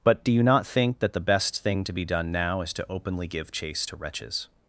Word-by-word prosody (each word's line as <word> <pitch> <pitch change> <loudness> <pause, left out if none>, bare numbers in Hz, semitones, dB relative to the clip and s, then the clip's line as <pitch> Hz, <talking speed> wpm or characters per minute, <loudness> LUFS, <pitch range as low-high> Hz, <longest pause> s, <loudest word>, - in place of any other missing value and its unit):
But 115 0 +5
do 125 - +3
you 120 0 +5
not 130 +3 +6
think 125 -1 +2
that 110 - 0
the - - -2
best 100 +3 +2
thing 100 -2 0
to 95 - -6
be 90 0 -3
done 85 -1 -2
now 85 +2 0
is 85 -1 -5
to - - -5
openly 90 -1 -5
give 80 -2 -7
chase 75 -2 -3
to - - -10
wretches?" - - -6
95 Hz, 255 wpm, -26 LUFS, 85-110 Hz, -, not